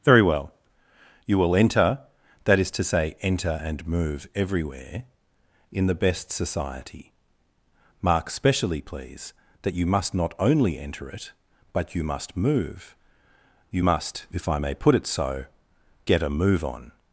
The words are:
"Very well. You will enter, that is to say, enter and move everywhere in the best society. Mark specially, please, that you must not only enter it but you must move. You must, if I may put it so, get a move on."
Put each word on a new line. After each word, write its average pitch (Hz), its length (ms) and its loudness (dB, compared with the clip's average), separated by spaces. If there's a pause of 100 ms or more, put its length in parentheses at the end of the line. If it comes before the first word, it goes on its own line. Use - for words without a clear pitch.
"Very 123 180 10
well. 76 320 2 (720)
You 101 120 2
will 87 180 4
enter, 110 440 4 (460)
that 98 140 4
is 92 120 -2
to - 120 -6
say, 78 380 -2
enter 90 420 -2
and 78 240 -6
move 80 460 -4
everywhere 82 720 -6 (680)
in 95 160 0
the 92 80 0
best 90 360 -2
society. 69 840 -8 (880)
Mark 82 280 0
specially, 98 520 0
please, 67 520 -14 (280)
that 90 140 -4
you 87 100 0
must 95 280 0
not 87 260 -2
only 107 400 2
enter 71 300 -12
it - 220 -14 (420)
but - 220 -4
you 85 80 -2
must 73 320 -6
move. 117 600 -4 (760)
You 90 140 -2
must, 87 520 0
if 85 160 -4
I 76 100 0
may 71 160 -2
put 147 200 4
it - 120 0
so, 67 380 -4 (600)
get 85 180 4
a 73 80 -2
move 82 340 2
on." 60 280 -10 (200)